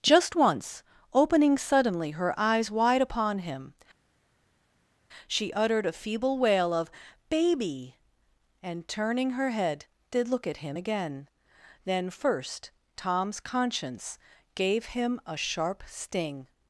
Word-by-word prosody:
Just 325 +8 +7
once, 300 -5 +3 0.3
opening 295 0 +6
suddenly 220 - +2
her 180 +3 -1
eyes 220 +1 +3
wide 235 +4 +4
upon 220 -5 0
him, 135 -7 -10 1.5
she 210 -3 0
uttered 220 0 +2
a - - +1
feeble 230 +8 -2
wail 195 -8 +4
of 165 -1 -1 0.4
"Baby!" 220 - 0 0.7
and, 170 -2 -9
turning 235 +5 -1
her 265 +1 -1
head, 175 - -2 0.3
did 245 -1 0
look 255 -2 -2
at 150 - -4
him 150 +1 -8
again. 170 -7 -5 0.6
Then, 185 -1 -1
first, 275 +10 -3 0.3
Tom's 185 +3 -2
conscience 235 - -3 0.3
gave 200 +4 0
him 245 0 -2
a 160 - -8
sharp 170 +5 -2
sting. 145 -8 -6
215 Hz, 120 wpm, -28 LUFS, 170-245 Hz, 1.5 s, Just